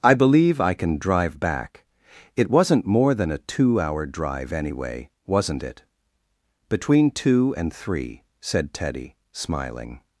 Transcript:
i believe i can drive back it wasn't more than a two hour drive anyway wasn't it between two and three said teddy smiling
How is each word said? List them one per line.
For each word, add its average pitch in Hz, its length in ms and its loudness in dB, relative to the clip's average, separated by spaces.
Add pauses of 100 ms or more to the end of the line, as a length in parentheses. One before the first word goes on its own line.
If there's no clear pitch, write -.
i 127 100 8
believe 139 460 4
i 92 140 2
can 82 240 -2
drive 85 420 -2
back 73 460 -4 (500)
it 120 140 0
wasn't 143 360 2
more 120 280 2
than 98 180 -2
a 73 60 -4
two 123 420 0
hour 78 260 -2
drive 69 460 -8
anyway 65 580 -6 (160)
wasn't 87 380 -2
it 64 200 -12 (840)
between 147 440 2
two 127 440 2
and 82 180 -4
three 65 500 -6 (180)
said 78 320 -2
teddy 65 420 -8 (160)
smiling 62 680 -8 (180)